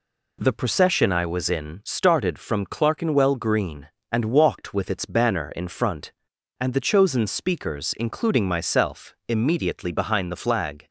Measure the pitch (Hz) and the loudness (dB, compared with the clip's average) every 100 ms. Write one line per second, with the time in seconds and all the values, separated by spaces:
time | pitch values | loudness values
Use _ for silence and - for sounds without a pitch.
0 | _ _ _ _ 117 - 123 - 185 - | _ _ _ _ -2 0 -4 2 2 4
1 | 110 90 87 87 85 82 76 87 - - | 2 2 0 -2 -2 -2 -4 -12 -10 0
2 | 175 160 101 76 - 104 98 - 151 156 | 2 2 0 -4 -4 -2 -2 0 0 0
3 | 165 139 135 135 113 107 92 76 71 _ | 0 2 2 0 0 0 -2 -6 -14 _
4 | _ 120 110 131 156 - - 98 92 95 | _ -2 2 6 4 2 -4 -4 -2 -4
5 | - 101 120 92 73 - 90 - 117 80 | -2 2 2 0 -4 -6 -8 -2 -2 -2
6 | - _ _ _ _ _ 131 131 - 208 | -12 _ _ _ _ _ -2 -2 2 4
7 | 190 131 107 - - 175 - 73 - - | 4 4 0 -2 -4 -4 -4 -4 -6 -4
8 | 113 - 226 147 95 87 - 131 85 - | -6 -2 0 2 2 0 0 0 0 -4
9 | - _ - 110 127 165 90 - 92 85 | -20 _ -4 0 2 0 -2 -2 -4 -2
10 | 95 107 90 87 117 113 80 76 _ | -2 -2 -2 -4 0 0 -2 -8 _